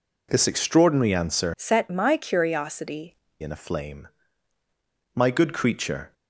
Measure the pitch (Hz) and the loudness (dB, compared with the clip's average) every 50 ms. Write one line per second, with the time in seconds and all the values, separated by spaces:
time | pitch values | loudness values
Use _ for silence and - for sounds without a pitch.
0 | _ _ _ _ _ _ - 127 - - - - - - - 165 170 170 147 139 | _ _ _ _ _ _ 0 2 2 0 -2 -4 -6 4 6 6 6 6 4 4
1 | 123 107 95 90 85 85 - - 95 85 85 - - - 226 226 - - 175 185 | 2 4 2 2 0 -2 -2 -2 -2 -4 -4 -6 -2 0 0 0 0 -2 -4 -2
2 | 202 262 311 311 - - - 180 165 165 160 151 147 156 - - 156 - 147 151 | 0 0 0 0 -2 -2 0 0 0 0 -2 -4 -6 -8 -10 -12 -10 -10 -10 -12
3 | 160 170 _ _ _ _ _ _ 78 73 76 - - - 87 78 71 73 71 71 | -12 -16 _ _ _ _ _ _ -10 -10 -10 -10 -6 -6 -6 -6 -4 -8 -12 -16
4 | - - _ _ _ _ _ _ _ _ _ _ _ _ _ _ _ _ _ _ | -18 -20 _ _ _ _ _ _ _ _ _ _ _ _ _ _ _ _ _ _
5 | _ _ _ 127 123 127 123 160 170 147 - - - 123 113 - - - 78 69 | _ _ _ 2 2 2 4 2 0 0 0 0 0 0 0 0 -4 -6 -6 -6
6 | - - _ _ _ | -8 -16 _ _ _